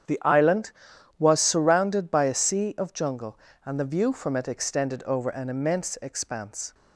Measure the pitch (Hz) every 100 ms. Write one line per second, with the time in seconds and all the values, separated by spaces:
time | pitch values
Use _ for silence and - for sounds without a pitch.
0 | - 147 147 147 151 202 220 _ - -
1 | _ _ 156 156 - 170 156 170 196 202
2 | 170 151 139 127 - 196 208 - 185 -
3 | 151 127 113 - - _ - 139 135 165
4 | 240 254 151 131 127 123 - 147 135 127
5 | - 131 123 131 127 131 147 180 - -
6 | 135 - - 117 104 - - _ _